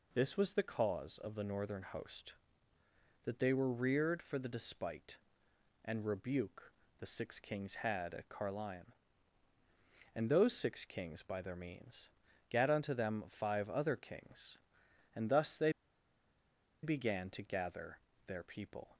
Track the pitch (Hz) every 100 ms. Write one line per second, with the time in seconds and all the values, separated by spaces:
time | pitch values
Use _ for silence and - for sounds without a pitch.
0 | _ 123 135 - 196 - - - 110 85
1 | 71 - 107 107 101 101 101 101 92 -
2 | - - - - _ _ _ _ _ _
3 | _ _ - 123 131 131 135 120 127 139
4 | 160 170 - 139 127 120 - - 90 76
5 | - - _ _ _ _ _ _ - 113
6 | 107 98 123 139 101 - - _ _ _
7 | 98 - 113 - - 104 98 - 120 98
8 | 87 - - - 101 98 107 90 87 _
9 | _ _ _ _ _ _ _ _ _ -
10 | - - 113 156 240 - 117 - - -
11 | 87 80 - 95 92 90 87 85 - -
12 | - _ _ _ _ 117 135 151 147 123
13 | 110 107 76 - 107 104 104 110 151 123
14 | - - - - - - _ _ _ _
15 | _ 117 110 139 156 - 156 - _ _
16 | _ _ _ _ _ _ _ _ 156 147
17 | 120 95 92 - 104 95 90 87 82 82
18 | _ _ - 92 - - 101 - -